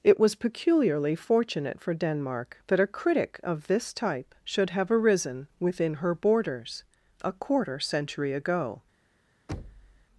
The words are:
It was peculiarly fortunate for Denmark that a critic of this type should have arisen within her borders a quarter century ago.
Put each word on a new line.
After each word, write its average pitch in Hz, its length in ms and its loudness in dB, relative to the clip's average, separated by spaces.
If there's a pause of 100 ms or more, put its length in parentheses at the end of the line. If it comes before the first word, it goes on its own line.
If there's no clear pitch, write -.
It - 160 8
was 214 140 4
peculiarly 196 800 0
fortunate 226 640 -2
for 175 140 -4
Denmark 143 640 -4 (100)
that 185 120 4
a 196 80 4
critic - 560 -2
of 160 240 -4
this 208 260 0
type 151 400 -6 (100)
should 190 280 -2
have 185 180 -2
arisen 185 580 2 (120)
within 175 360 0
her 170 200 -2
borders 175 680 -2 (400)
a 190 80 -2
quarter 185 480 -2
century 147 540 -4
ago. 143 480 -4 (1400)